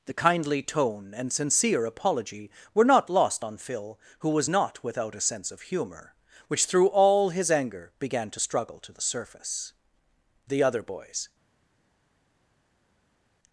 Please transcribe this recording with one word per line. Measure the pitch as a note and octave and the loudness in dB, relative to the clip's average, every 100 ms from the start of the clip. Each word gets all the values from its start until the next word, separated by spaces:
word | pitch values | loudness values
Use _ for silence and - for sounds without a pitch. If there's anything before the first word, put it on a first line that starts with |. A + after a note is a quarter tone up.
The | - | -10
kindly | - E3 F3 C#3+ C#3+ | 2 2 2 0 -4
tone | - - B2+ G#2 G2 | -2 0 0 -2 -12
and | A2 B2+ | -8 -6
sincere | - D3 - A#3 D3+ | -4 0 2 2 2
apology | A2+ - G3 C#3+ G#2 G#2 G#2 - - | -2 -2 -2 -2 -6 -14 -18 -20 -2
were | G3+ | 4
not | B3 C4 - | 6 6 4
lost | F3+ A#2+ - | 2 2 0
on | A2 G#2+ | -8 -10
Phil, | - A#2+ G#2 A2 - _ | -8 -8 -8 -16 -20 _
who | D#3 | 0
was | D#3 C#3 | 0 2
not | F#3+ B2 - | 0 0 -4
without | B2 B2 A2 | -8 -4 -6
a | G#2 | -4
sense | - A2 - | -4 -4 -10
of | G2 | -14
humor, | - F3+ A2 D#2+ - _ _ - _ | -8 -6 -6 -10 -20 _ _ -20 _
which | D3+ - | -2 2
through | F3+ F#3+ | 4 6
all | G3+ G3 G3+ G3 | 6 6 6 2
his | F3 E3 | 0 2
anger | D#3 B2+ F#2+ E2+ _ | 2 0 -8 -18 _
began | C3+ B2 G#2+ | -4 -4 -4
to | G#2 | -6
struggle | - C3+ A2+ - | -2 -2 -4 -14
to | - | -20
the | - | -6
surface. | - B2 G2+ - - - - _ _ _ _ _ _ _ - | -6 -4 -10 -14 -10 -10 -10 _ _ _ _ _ _ _ -4
The | C#3 | 2
other | C3+ A#2 | 2 2
boys | F#2+ F2+ - - - _ _ _ _ _ _ _ _ _ _ _ _ _ _ _ _ _ _ _ _ _ _ | -6 -12 -10 -10 -10 _ _ _ _ _ _ _ _ _ _ _ _ _ _ _ _ _ _ _ _ _ _